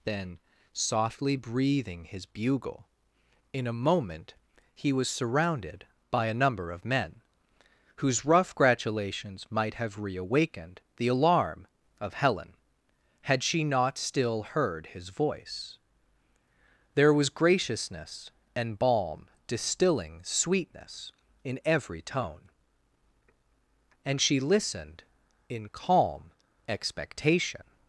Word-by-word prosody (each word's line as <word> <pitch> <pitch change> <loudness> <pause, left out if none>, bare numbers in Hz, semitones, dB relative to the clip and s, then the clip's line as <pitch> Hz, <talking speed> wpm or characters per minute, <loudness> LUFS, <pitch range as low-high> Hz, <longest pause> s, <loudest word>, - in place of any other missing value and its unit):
Then 95 -5 -6 0.3
softly 115 +6 0
breathing 125 - -1
his 95 +1 -12
bugle, 115 +5 -3 0.6
in 130 -2 -4
a 115 - -3
moment 115 - 0 0.4
he 145 - -1
was 130 -2 +1
surrounded 145 - -1 0.2
by 115 -2 +1
a 110 - -1
number 115 -9 +1
of 85 +4 -12
men, 125 -2 -1 0.8
whose 130 -4 +1
rough 175 +5 +5
gratulations 110 - +1
might 110 0 -1
have 110 -3 -6
reawakened 95 - -2 0.2
the 120 - 0
alarm 160 +8 +3 0.3
of - - -7
Helen, - - 0 0.7
had 130 -2 +2
she 165 -3 +2
not 130 -2 +1
still 115 -6 -1
heard 80 -5 -2
his 95 0 -13
voice. 150 +10 -5 1.2
There 150 +1 +8
was 145 -2 +4
graciousness 165 - 0 0.2
and 115 -4 -3
balm 105 -12 +1 0.2
distilling 115 - 0
sweetness 175 - -1 0.3
in 130 -1 -6
every 125 - 0
tone; - - -7 1.5
and 135 -1 -1
she 145 -5 +5
listened 105 - 0 0.5
in 110 -3 -8
calm 85 - +1 0.4
expectation. 165 +4 -1
120 Hz, 105 wpm, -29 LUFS, 100-140 Hz, 1.5 s, There